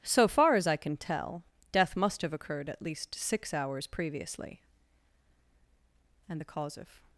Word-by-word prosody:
So 240 -3 +7
far 300 +6 +7
as 195 -4 +3
I 160 -2 +3
can 150 0 -5
tell, 170 +4 -5 0.3
death 185 -3 +4
must 195 -1 +1
have 165 -2 -2
occurred 150 -1 -6
at - - -10
least 155 -3 -7
six 220 -5 -2
hours 135 -2 -3
previously." 145 - -7 1.6
"And 160 -2 -7
the 155 - -9
cause 150 -1 -7
of - - -18
155 Hz, 160 wpm, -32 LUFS, 150-185 Hz, 1.6 s, So